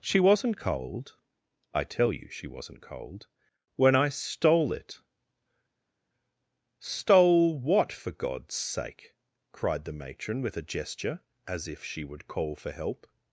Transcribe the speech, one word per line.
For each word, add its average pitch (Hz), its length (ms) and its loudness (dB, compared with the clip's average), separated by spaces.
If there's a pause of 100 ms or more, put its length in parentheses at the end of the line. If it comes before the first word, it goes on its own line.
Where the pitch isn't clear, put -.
She - 180 2
wasn't 208 380 4
cold, 76 580 -4 (600)
I 76 80 2
tell 120 280 0
you - 200 -8
she - 160 -12
wasn't 64 340 -14
cold, 67 460 -14 (480)
when 131 200 6
I 139 140 4
stole 156 640 2
it!" - 260 -12 (1800)
"Stole 175 800 4
what, 156 320 2
for - 200 -8
God's 64 420 -6
sake?" - 640 -8 (380)
cried 78 340 -2
the 76 120 -8
matron, 73 440 -8
with 113 160 -4
a 78 100 -10
gesture 104 520 -6 (260)
as 85 200 -6
if 76 160 -10
she - 220 -8
would 73 240 -12
call 78 300 -4
for 76 160 -8
help. 85 340 -8 (240)